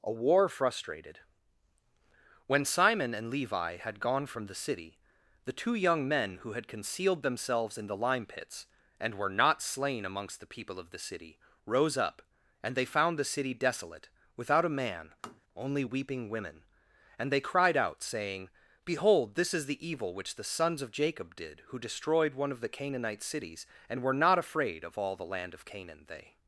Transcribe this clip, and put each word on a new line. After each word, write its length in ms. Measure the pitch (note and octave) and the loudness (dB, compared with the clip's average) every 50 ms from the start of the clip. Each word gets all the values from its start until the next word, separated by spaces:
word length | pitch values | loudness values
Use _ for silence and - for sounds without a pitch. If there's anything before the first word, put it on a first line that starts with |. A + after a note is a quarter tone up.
| - | -2
A 80 | G2+ | -4
WAR 380 | A2+ A2+ A#2 C#3 E3+ F#3+ G3 F3 | -2 2 4 6 8 8 6 4
FRUSTRATED 680 | - - C3+ B2+ - - - - D#2 D#2 D#2 D#2 D#2 - - _ _ _ _ _ _ _ _ _ _ _ _ _ _ _ _ _ _ _ _ - - _ _ | 2 2 2 2 2 0 -8 -8 -10 -10 -12 -16 -18 -18 -20 _ _ _ _ _ _ _ _ _ _ _ _ _ _ _ _ _ _ _ _ -20 -20 _ _
When 180 | - C3+ C#3+ C#3 | 2 2 4 4
Simon 480 | - - E3+ F3+ G#3+ A#3 G3+ C#3 A#2+ A#2 | 2 4 6 6 6 6 4 0 0 -2
and 160 | G#2 A2+ A2+ | -4 -4 -2
Levi 480 | B2+ C#3+ C3 G#2+ G#2+ F2+ E2+ E2+ F2 | -2 -2 -2 0 0 -2 0 -2 -4
had 220 | F2+ - A2+ G#2 G2 | -6 -6 -8 -6 -2
gone 260 | - B2 B2+ C3+ C#3+ | 0 0 2 0 -2
from 220 | C3+ - A#2 G#2 | -4 -6 -8 -8
the 80 | G2 F#2+ | -8 -8
city, 420 | - - - B2+ F2 E2 D#2+ _ _ _ _ _ _ _ _ _ _ _ | -6 -4 -4 -4 -4 -6 -16 _ _ _ _ _ _ _ _ _ _ _
the 80 | - - | -8 -8
two 220 | - - A#3 A#3+ | -4 -2 -2 0
young 320 | A3 F#3 F3 E3+ D#3 C3+ | 2 4 4 4 4 2
men 300 | C3+ D3+ C#3 A2 G2 F#2 | 2 2 2 2 0 -4
who 160 | F2+ - A2+ G#2 | -8 -10 -8 -8
had 140 | A#2+ A2 | -8 -8
concealed 540 | - - G#2+ G2+ - - - F#3 F#3+ F#3 D#3 | -8 -10 -8 -8 -8 -6 2 2 2 2 2
themselves 560 | C#3 C3+ B2 A#2 - - B2 A#2 A2+ G#2+ - | 0 -2 -2 -2 -2 0 0 0 0 -2 -4
in 80 | A2+ G#2+ | -8 -6
the 100 | G2+ G#2 | -4 -2
lime 300 | G2 A#2 B2 C3 B2+ G#2 | 0 2 0 0 0 -2
pits, 400 | - - - - _ - - - _ _ _ _ _ _ _ | -8 -12 -14 -12 _ -14 -14 -14 _ _ _ _ _ _ _
and 140 | - A#2 G#2+ | -4 -4 -2
were 160 | G2 G2+ G2 | 0 -2 0
not 320 | F#2+ G#2 B2+ D3+ D3+ - | 4 6 6 6 6 2
slain 420 | - - - C3 C#3 C#3+ C3+ A2+ G2 | -2 -6 -2 -2 0 0 0 -2 -4
amongst 360 | F#2+ G2 G2 G2+ F#2+ - - | -4 -4 -4 -6 -6 -10 -14
the 80 | G#2+ | -16
people 320 | _ - A#2 G2+ - F#2+ F#2 | _ -14 -12 -10 -8 -8 -8
of 100 | F2 E2+ | -8 -10
the 80 | - | -12
city, 420 | - - - F#2+ E2 E2+ D#2+ D#2 _ _ _ _ _ _ | -12 -10 -10 -10 -10 -12 -16 -20 _ _ _ _ _ _
rose 300 | G2+ A2+ C3 D3+ D#3+ C#3 | 2 4 4 4 4 4
up, 260 | B2+ A2 D#2 - - _ _ _ _ _ _ _ _ - | 0 0 0 -2 -8 _ _ _ _ _ _ _ _ -6
and 120 | A#2+ B2+ | -2 0
they 100 | B2+ C3 | 0 -2
found 340 | - - D#3 D#3 E3+ E3+ D3 | 2 4 4 4 4 2 0
the 40 | C#3 | -2
city 300 | - - D3 C3+ C3 B2 | -2 -2 -2 -2 -2 -2
desolate, 560 | - B2+ C3 A#2 - E2+ E2 E2 D#2 - _ _ _ _ _ _ | 2 2 2 2 0 -8 -10 -12 -16 -18 _ _ _ _ _ _
without 300 | - A#2+ - D3 D#3+ E3+ | -10 2 4 4 6 6
a 100 | E3+ D3 | 4 0
man, 360 | C#3 C3 A2+ F2+ E2 D#2+ - - _ - - - _ _ _ _ | 0 -2 -2 -4 -6 -10 -14 -14 _ -14 -14 -14 _ _ _ _
only 300 | - A#2+ C3+ C#3+ C#3+ | -6 -4 -2 0 -2
weeping 480 | C3+ A#2 A#2+ C3+ C3+ - C3+ B2+ A#2 G2+ | -2 -2 -2 -4 -4 -4 -6 -6 -4 -4
women, 340 | A2 A2+ G2+ E2 D#2 D#2 _ _ _ _ _ _ _ _ _ _ - | -4 -4 -4 -6 -10 -14 _ _ _ _ _ _ _ _ _ _ -6
and 120 | - A#2 C#3 | -4 -2 2
they 120 | C#3 C#3 | 2 2
cried 340 | C#3 - - F#3 F3+ F3+ D#3 | 0 4 4 6 6 6 6
out, 260 | C#3+ A2+ E2+ D2 _ | 4 2 2 0 _
saying, 460 | - - - G#2+ G#2 G2+ F#2+ F#2+ F#2+ - _ _ _ _ _ _ _ | -8 -6 -4 -4 -4 -4 -4 -6 -10 -14 _ _ _ _ _ _ _
"Behold, 480 | F3+ E3+ C#3+ D#3+ G#3+ G#3 D#3+ A#2+ G#2 G2+ | -4 -2 4 6 6 6 6 4 2 0
this 200 | E3 - - - | -2 0 0 0
is 120 | E3 C#3+ | -2 -2
the 220 | C3+ C#3+ - - | -2 -6 -4 -4
evil 260 | E3+ E3 B2 A2 F2+ F2+ | -8 -6 -4 -4 -4 -4
which 220 | F#2+ F#2+ - - | -6 -8 -8 -8
the 140 | - G#2 - | -8 -6 -6
sons 300 | - - E3 E3+ E3+ C#3 | 0 0 2 2 2 -2
of 120 | C#3 A#2 | -6 -6
Jacob 440 | - - D3 D#3+ D#3+ - F#2 E2 - | -2 0 0 0 0 -4 -12 -12 -10
did 280 | - E2 D#2 D2+ - - | -12 -12 -12 -12 -16 -14
who 120 | - - | -12 -10
destroyed 560 | B2 A2+ A2 - - - D3+ D#3+ E3 D#3 D3+ C3 | -8 -8 -8 -8 -6 0 2 4 4 4 4 2
one 180 | C3+ C#3+ C#3 | 0 -2 -2
of 100 | C3+ A2+ | -2 -4
the 80 | A#2 A2 | -6 -6
Canaanite 520 | - - C#3 C#3+ C#3 B2+ A#2+ A2 G#2+ G#2 | -6 -6 -4 -4 -2 -2 -2 -2 -4 -4
cities, 440 | - - - D3+ - E2 E2 - - _ - - - - | -6 -6 -6 -6 -6 -8 -12 -14 -16 _ -20 -20 -10 -8
and 120 | A#2 B2+ | -6 -2
were 120 | B2 C3 C3 | 0 0 2
not 240 | C#3 D#3 F3 F#3 | 6 6 6 6
afraid 480 | F3 E3 - - D#3 C#3+ G#2+ E2 D#2+ E2 | 6 2 0 -2 0 0 0 -2 -6 -10
of 120 | E2+ - | -8 -4
all 200 | G#2+ G2+ F#2+ F#2+ | -2 -2 -2 -2
the 120 | F2+ F2+ E2+ | -4 -4 -4
land 240 | F#2+ F#2 F2+ F2+ E2+ | -4 -4 -4 -6 -10
of 120 | F2 - | -14 -16
Canaan." 400 | - - G2+ F#2 E2+ D#2 D#2 D2+ | -14 -12 -12 -12 -12 -16 -18 -14
They 300 | D2 E2 D2+ - - _ _ _ | -14 -14 -14 -14 -18 _ _ _